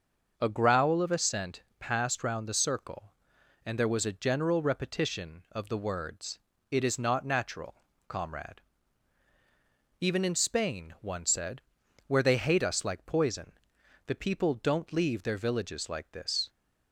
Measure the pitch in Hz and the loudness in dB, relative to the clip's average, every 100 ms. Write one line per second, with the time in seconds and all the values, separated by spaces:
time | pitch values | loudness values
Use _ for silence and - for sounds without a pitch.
0 | _ _ _ _ 113 107 117 127 147 170 | _ _ _ _ -2 4 6 6 6 2
1 | 175 170 - 104 92 - _ _ - 117 | 2 0 0 -2 -6 -10 _ _ -4 -2
2 | 123 - 120 113 110 107 151 131 - - | 0 -2 -2 -2 -2 -2 0 -2 -6 -14
3 | 104 _ _ _ _ _ 113 113 117 113 | -16 _ _ _ _ _ -6 0 2 2
4 | 107 98 131 135 160 170 147 127 - - | 0 0 0 2 2 2 2 0 -4 -2
5 | 160 - 85 85 _ 110 104 110 104 92 | -2 -2 -8 -14 _ -8 -4 -2 0 -2
6 | 78 - - - _ _ _ 135 127 120 | -6 -8 -12 -12 _ _ _ 0 2 0
7 | 117 127 135 131 113 - - _ _ _ | 0 0 0 -2 -2 -10 -12 _ _ _
8 | _ 98 82 76 - - _ _ _ _ | _ -6 -6 -6 -10 -16 _ _ _ _
9 | _ _ _ _ _ _ _ _ _ _ | _ _ _ _ _ _ _ _ _ _
10 | 180 180 185 175 - 226 208 98 82 - | 0 2 0 0 0 0 -2 -4 -12 -10
11 | 101 90 87 - 87 127 _ _ _ _ | -6 -4 0 -2 -2 -8 _ _ _ _
12 | _ 135 131 127 113 180 101 - 107 92 | _ 4 6 4 4 2 2 0 -2 -6
13 | - 160 147 95 82 _ _ _ _ _ | -2 2 2 0 -12 _ _ _ _ _
14 | - - 190 190 175 120 143 156 160 156 | -8 -4 -2 0 0 2 2 0 0 0
15 | 170 113 - 104 117 120 95 76 - 80 | 0 0 -2 -2 0 -2 -4 -8 -6 -6
16 | - - - - - _ _ _ _ | -8 -10 -4 -2 -2 _ _ _ _